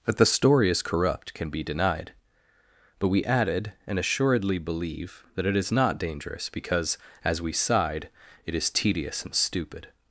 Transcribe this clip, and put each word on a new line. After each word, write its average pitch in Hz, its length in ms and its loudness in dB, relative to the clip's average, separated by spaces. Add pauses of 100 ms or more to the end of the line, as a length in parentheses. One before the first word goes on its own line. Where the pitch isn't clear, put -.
That 120 120 0
the - 80 8
story 135 440 4
is 87 120 2
corrupt - 520 -2
can 82 160 -6
be 76 140 -4
denied; 82 500 -2 (880)
but 98 100 2
we 95 160 4
added, 107 480 0 (120)
and 95 140 -2
assuredly 98 580 0
believe, 82 680 -6 (120)
that 90 100 -2
it 101 100 2
is 98 160 0
not 117 260 2
dangerous, - 520 -6
because, - 480 -2 (260)
as 85 180 0
we 82 120 -4
sighed, 78 560 0 (360)
it 82 100 -4
is 80 140 0
tedious 85 540 -2
and - 120 -10
stupid. - 520 -2 (240)